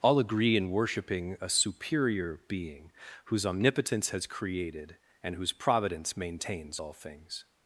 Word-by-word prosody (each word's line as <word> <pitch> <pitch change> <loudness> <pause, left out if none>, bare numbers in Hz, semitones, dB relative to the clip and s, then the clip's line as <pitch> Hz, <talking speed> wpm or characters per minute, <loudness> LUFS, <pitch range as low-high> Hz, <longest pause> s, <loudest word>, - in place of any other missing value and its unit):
All 140 - +8
agree 110 -2 +4
in 95 -3 0
worshiping 95 -3 -1
a - - -6
superior 105 - +2
being, 80 -5 -8 0.3
whose 110 -2 0
omnipotence 105 +2 +2
has 95 -2 -3
created 90 -6 -6 0.3
and 90 0 -5
whose 90 0 0
providence 100 -8 +1
maintains 85 -3 -6
all 75 -1 -9
things. 80 0 -12
95 Hz, 135 wpm, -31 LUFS, 85-105 Hz, 0.3 s, All